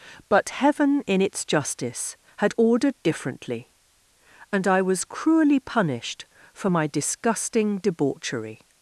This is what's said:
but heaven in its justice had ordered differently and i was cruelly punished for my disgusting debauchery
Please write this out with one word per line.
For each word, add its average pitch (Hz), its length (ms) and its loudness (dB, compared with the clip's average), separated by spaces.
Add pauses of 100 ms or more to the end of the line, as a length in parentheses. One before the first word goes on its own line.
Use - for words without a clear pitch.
(280)
but - 200 2
heaven 285 580 0
in 190 140 2
its - 240 -2
justice - 720 -4 (200)
had 208 200 0
ordered 240 460 2
differently 127 680 -4 (800)
and 190 160 0
i 190 140 4
was 185 240 0
cruelly 311 560 2
punished - 680 -4 (280)
for - 160 -2
my 165 200 2
disgusting 196 880 -2
debauchery 135 840 -4 (220)